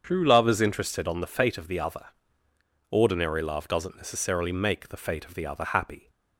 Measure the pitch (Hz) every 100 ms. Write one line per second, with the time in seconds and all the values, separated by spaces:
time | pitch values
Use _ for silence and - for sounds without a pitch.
0 | - 185 156 120 113 104 110 101 95 -
1 | 85 85 82 - 127 - 80 87 78 -
2 | - _ _ _ _ _ _ _ _ 107
3 | 113 90 82 80 78 76 - 85 87 -
4 | - - - 90 87 92 104 95 - -
5 | - 80 - - 76 73 80 95 - -
6 | _ _ _